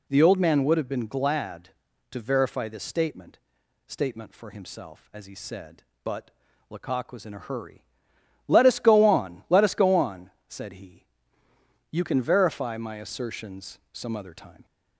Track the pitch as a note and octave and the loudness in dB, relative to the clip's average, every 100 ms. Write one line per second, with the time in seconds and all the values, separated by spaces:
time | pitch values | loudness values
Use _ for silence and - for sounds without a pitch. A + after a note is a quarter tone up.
0 | _ C#3 E3 F#3 F3 D3 C3+ E3 C3 C3 | _ 4 6 6 4 2 2 0 0 -4
1 | A2 C3 C#3 D3+ G2+ E2+ E2+ _ _ _ | -4 -2 -2 -2 -6 -12 -18 _ _ _
2 | _ B2 A2 C3+ C3 C3 A2+ G#2+ - E3+ | _ -12 -2 0 0 -2 -8 -10 -6 -2
3 | D#3+ - - _ _ _ _ _ _ - | -4 -4 -20 _ _ _ _ _ _ -4
4 | C#3 A2 A2 - A2 G2+ F#2 - F2 D#2 | -4 -4 -14 -14 -14 -14 -14 -14 -14 -16
5 | _ G#2 F#2+ G2 - G#2+ D#2+ E2 _ _ | _ -18 -16 -16 -10 -10 -12 -20 _ _
6 | - G#2+ _ _ _ _ _ G#2+ - B2+ | -8 -8 _ _ _ _ _ -14 -6 -6
7 | - A#2+ A2 G2+ - C3 F2 F2 _ _ | -6 -14 -12 -14 -8 -8 -8 -18 _ _
8 | _ _ _ _ - F#3+ C4 - A3+ G#3+ | _ _ _ _ 4 6 6 6 6 6
9 | G#3+ D#3+ F#2+ F2 _ F3+ G#3+ - F#3+ F#3+ | 6 4 -2 -14 _ 4 4 2 4 4
10 | B2 F#2 F#2 _ _ - G#2+ F#2+ F#2+ F#2 | 0 -6 -16 _ _ -12 -12 -12 -18 -20
11 | _ _ _ _ _ _ _ _ _ D#3+ | _ _ _ _ _ _ _ _ _ -4
12 | E3+ C3+ B2 F#3+ F3+ - B2 A2+ A2+ G#2+ | 2 0 4 4 4 2 -6 -4 -8 -8
13 | G#2 - A#2+ - G#2+ F#2+ - - _ - | -10 -8 -8 -8 -10 -12 -14 -20 _ -10
14 | A#2+ A2 F#2+ E2 F2 F2 _ _ _ | -6 -6 -8 -16 -20 -20 _ _ _